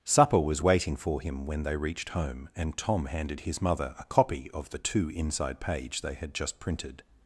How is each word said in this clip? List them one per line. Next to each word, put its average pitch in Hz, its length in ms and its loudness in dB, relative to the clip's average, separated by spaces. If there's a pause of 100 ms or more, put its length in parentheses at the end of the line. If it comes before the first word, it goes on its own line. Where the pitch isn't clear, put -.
Supper 139 360 6
was 76 220 2
waiting 87 360 4
for 76 240 -2
him 69 260 -6
when 76 160 -2
they 73 140 -2
reached 78 340 -4
home 69 440 -4
and 78 220 -4
Tom 92 300 0
handed 73 360 -4
his 85 220 -4
mother 78 360 2
a - 60 -12
copy - 480 2
of 73 180 -8
the - 80 -8
two 87 300 0
inside 76 500 -2
page 67 420 -4
they 71 140 -6
had 73 200 -8
just - 240 -6
printed. - 440 -6 (220)